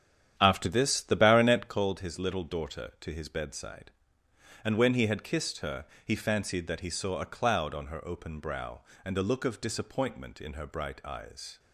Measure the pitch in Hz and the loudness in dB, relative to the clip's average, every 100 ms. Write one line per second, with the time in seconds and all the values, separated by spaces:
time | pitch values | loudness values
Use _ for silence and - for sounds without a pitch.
0 | _ _ _ _ 98 95 95 110 139 - | _ _ _ _ 6 6 2 2 2 -2
1 | - 92 107 113 120 120 - 107 98 90 | 0 6 8 10 8 4 2 -2 -2 -2
2 | 92 78 92 95 78 85 76 - 57 _ | -8 -4 -2 -2 -4 -6 -6 -8 -12 _
3 | - 78 76 80 73 - 52 52 - _ | -10 -8 -6 -6 -6 -10 -14 -14 -20 _
4 | _ _ _ _ - - 110 107 123 123 | _ _ _ _ -20 -6 0 4 6 6
5 | 107 104 - 165 - - 78 67 - - | 2 0 -2 -4 -4 -6 -6 -6 -10 -16
6 | - 110 - 107 101 92 82 82 90 - | -4 -2 0 -2 0 -4 -4 -6 -6 -6
7 | 98 87 90 - 120 101 76 76 71 80 | -4 -4 -6 -2 0 2 -2 -6 -8 -10
8 | 82 87 82 78 78 67 60 58 _ - | -8 -10 -8 -8 -6 -6 -8 -12 _ -14
9 | 98 95 95 127 135 107 113 - - - | -4 -2 0 0 -2 -4 -6 -6 -6 -4
10 | 131 - 62 - 76 71 71 78 71 - | -4 -4 -16 -12 -12 -10 -8 -6 -6 -8
11 | 76 62 55 - - - _ | -10 -10 -12 -16 -18 -18 _